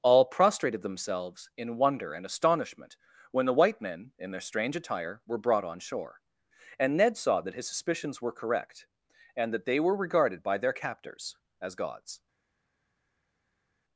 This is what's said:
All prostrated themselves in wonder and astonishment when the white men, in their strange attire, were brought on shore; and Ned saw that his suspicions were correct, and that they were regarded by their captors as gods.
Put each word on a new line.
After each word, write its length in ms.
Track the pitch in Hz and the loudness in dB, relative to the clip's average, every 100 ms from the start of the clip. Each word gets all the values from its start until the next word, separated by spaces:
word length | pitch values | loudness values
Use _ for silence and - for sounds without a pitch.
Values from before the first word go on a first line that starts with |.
All 220 | 123 127 | 10 8
prostrated 560 | 131 - 196 - 139 107 | 8 6 4 4 -2 -2
themselves 680 | 98 95 - 92 90 87 - | -6 -8 -4 -4 -6 -12 -20
in 220 | - 117 117 | -12 -8 2
wonder 380 | 139 135 85 | 2 2 -8
and 100 | 80 | -10
astonishment 720 | 92 - 165 165 107 - - - _ - - | -10 0 2 2 -2 -10 -20 -20 _ -20 -4
when 140 | 131 | 0
the 80 | 131 | 2
white 280 | 127 190 220 | 6 4 4
men, 320 | 101 85 123 _ | -10 -10 -14 _
in 140 | 92 | -10
their 100 | 95 | -8
strange 340 | - 110 117 | -6 -4 -2
attire, 460 | 165 - 98 85 107 - | -4 -6 -6 -6 -10 -8
were 100 | 117 | -2
brought 280 | 117 107 | 2 2
on 160 | 90 87 | 0 -10
shore; 400 | - 117 78 - _ _ _ _ - - | -8 -8 -8 -14 _ _ _ _ -20 -2
and 160 | 135 | 0
Ned 220 | 151 226 220 | 4 4 2
saw 240 | - 95 | 0 0
that 140 | 90 | -2
his 120 | 107 - | -10 -10
suspicions 540 | - - 165 151 - | -6 -4 -4 -6 -6
were 100 | 120 | -8
correct, 560 | - 113 113 - - _ _ _ _ - | -6 -2 -2 -2 -20 _ _ _ _ -12
and 180 | - 117 | -4 -2
that 120 | 110 | -2
they 160 | - 135 | 0 2
were 160 | 170 196 | 2 0
regarded 440 | 180 170 131 90 | 0 2 2 0
by 160 | 98 98 | -4 0
their 140 | 123 | -2
captors 680 | 131 139 113 - - - - _ _ | -4 -8 -10 -16 -14 -16 -16 _ _
as 160 | 92 | -12
gods. 460 | 92 82 57 - - _ _ _ _ _ _ _ _ _ _ _ _ _ _ _ _ _ | -6 -8 -8 -18 -20 _ _ _ _ _ _ _ _ _ _ _ _ _ _ _ _ _